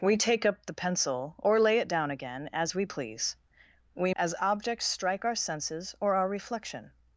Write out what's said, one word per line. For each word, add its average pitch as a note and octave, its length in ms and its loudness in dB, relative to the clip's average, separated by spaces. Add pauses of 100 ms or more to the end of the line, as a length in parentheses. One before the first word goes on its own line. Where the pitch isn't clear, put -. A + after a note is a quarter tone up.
We G3+ 160 4
take A3+ 300 2
up G3+ 180 0
the F3 80 -10
pencil, D#3 640 -2
or G#3+ 220 4
lay A3 180 6
it A#3 100 0
down D#3 220 0
again, C3+ 420 -6
as E3 220 0
we F#3+ 140 0
please. A2+ 480 -4 (580)
We F#3 240 0
as E3+ 240 0
objects G#3 460 0
strike G3 400 -2
our A#3 80 2
senses D#3+ 680 -4
or G3+ 140 4
our F#3+ 120 4
reflection. G3+ 640 -6 (260)